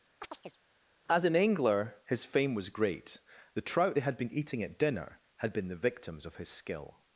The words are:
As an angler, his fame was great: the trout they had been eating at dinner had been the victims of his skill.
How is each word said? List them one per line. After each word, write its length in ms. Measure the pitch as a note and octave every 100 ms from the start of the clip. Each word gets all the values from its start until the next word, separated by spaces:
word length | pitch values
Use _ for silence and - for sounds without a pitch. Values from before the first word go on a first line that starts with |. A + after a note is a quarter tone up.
| _ _ - - E3 - _ _ _ _ -
As 160 | E3+
an 120 | E3+
angler, 600 | E3 G#3 F#3+ A#2+ G2+ A2+ -
his 200 | - B2
fame 300 | - C#3 C#3
was 160 | A2 F#2
great: 480 | - G#2+ E2 - - _ - -
the 80 | -
trout 340 | - - G3
they 60 | -
had 180 | C3+ A#2+
been 140 | A#2+
eating 320 | D3 D3 B2
at 160 | F2+ -
dinner 420 | D3+ G#2+ - - _ _
had 140 | A2+
been 140 | G#2+ F#2
the 80 |
victims 500 | F2+ A#2+ - - D#2+
of 120 | E2 -
his 120 | E2+
skill. 600 | - - E2 C#2 - _